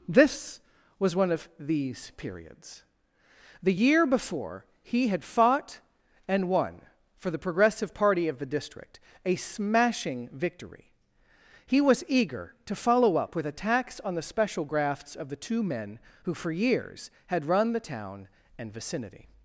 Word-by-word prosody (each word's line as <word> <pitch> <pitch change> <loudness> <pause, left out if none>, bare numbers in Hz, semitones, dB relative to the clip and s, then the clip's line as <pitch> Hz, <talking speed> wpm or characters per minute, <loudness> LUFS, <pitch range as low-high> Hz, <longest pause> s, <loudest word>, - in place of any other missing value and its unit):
This 280 - +5 0.4
was 190 -3 +1
one 190 -2 +3
of 165 - -3
these 145 -4 -4
periods. 85 -3 -13 0.8
The 190 +2 +3
year 280 - +6
before 260 -3 -2 0.2
he 245 +1 +1
had 185 -4 -1
fought 245 +5 +3 0.5
and 190 -1 +1
won 170 - 0 0.3
for 185 - -5
the 160 - -5
Progressive 205 +3 +2
Party 200 -5 +3
of 145 -6 -4
the 145 - -5
District 145 +1 -8 0.3
a 180 0 +2
smashing 210 - 0
victory. 175 +6 -8 0.7
He 270 +2 +4
was 260 0 +5
eager 255 -6 0
to 200 - -5
follow 240 0 +4
up - - -3
with 160 -2 -2
attacks 225 - -1
on 195 -4 -4
the 165 - -3
special 210 +1 -1
grafts 145 -1 -2
of 160 -4 -10
the 145 - -7
two 230 - -3
men 110 - -5 0.2
who 175 - -3
for 170 0 -5
years 215 +10 -1 0.2
had 175 -5 -2
run 210 +7 +3
the 230 - 0
town 100 - -11 0.3
and 115 -4 -10
vicinity. 115 0 -8
185 Hz, 150 wpm, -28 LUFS, 150-230 Hz, 0.8 s, year